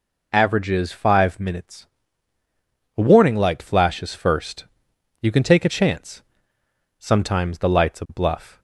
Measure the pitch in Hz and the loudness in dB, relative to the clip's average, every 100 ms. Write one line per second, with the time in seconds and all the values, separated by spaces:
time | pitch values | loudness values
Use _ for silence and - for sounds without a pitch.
0 | _ _ _ 107 110 107 95 95 90 - | _ _ _ 0 2 0 -2 -4 -4 -4
1 | 110 101 92 - 95 87 - - _ _ | 2 2 2 -2 -8 -8 -14 -20 _ _
2 | _ _ _ _ _ _ _ _ _ - | _ _ _ _ _ _ _ _ _ -4
3 | 113 220 175 107 95 85 - 98 87 - | 4 6 6 2 -2 -2 -2 0 0 -2
4 | 90 - 92 78 - - - _ _ _ | -14 -4 -2 -2 -4 -18 -20 _ _ _
5 | _ _ 113 135 131 175 170 - 185 82 | _ _ -2 -2 2 2 2 -2 -2 -4
6 | - - _ _ _ _ _ _ _ _ | -12 -20 _ _ _ _ _ _ _ _
7 | - 107 92 95 87 85 92 90 85 - | -2 -2 0 -4 -4 -4 0 0 0 -4
8 | 85 - 87 80 - _ | -16 -4 -4 -4 -12 _